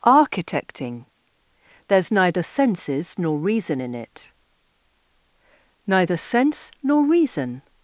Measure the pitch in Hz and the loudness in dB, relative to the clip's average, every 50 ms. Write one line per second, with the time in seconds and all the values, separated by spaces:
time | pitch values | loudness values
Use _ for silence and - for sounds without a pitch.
0 | - 233 254 294 302 - - 190 165 - - 147 - - - - 139 120 120 120 | 6 6 6 6 4 4 -2 -8 -8 -4 -6 -6 -6 -8 -12 -10 -10 -10 -10 -12
1 | 127 _ _ _ _ _ _ _ _ _ _ _ _ _ _ _ _ - 196 190 | -14 _ _ _ _ _ _ _ _ _ _ _ _ _ _ _ _ 2 2 2
2 | 175 - 220 202 185 180 170 180 165 - - - 277 240 196 - - - 135 139 | 2 2 2 2 2 2 2 -2 -4 -2 0 0 2 2 0 -2 -4 -4 -4 -4
3 | 170 - - - 170 160 151 147 156 196 220 226 - - 151 127 131 123 123 120 | -4 -6 -6 -4 -2 -2 -2 -2 -2 -2 -2 -2 -2 -4 -6 -4 -4 -6 -8 -10
4 | 113 _ _ - - - _ _ _ _ _ _ _ _ _ _ _ _ _ _ | -12 _ _ -20 -20 -20 _ _ _ _ _ _ _ _ _ _ _ _ _ _
5 | _ _ _ _ _ _ _ _ _ _ _ _ _ _ _ _ _ - 190 185 | _ _ _ _ _ _ _ _ _ _ _ _ _ _ _ _ _ 0 2 2
6 | 180 160 180 165 - - - 240 262 302 302 - - - _ _ - 269 294 294 | 2 2 0 -4 -2 -2 0 2 2 2 0 -2 -10 -12 _ _ -2 2 2 2
7 | 294 285 330 349 330 247 - 151 131 123 123 135 _ _ _ _ | 4 4 4 2 2 0 -2 -4 -6 -6 -8 -12 _ _ _ _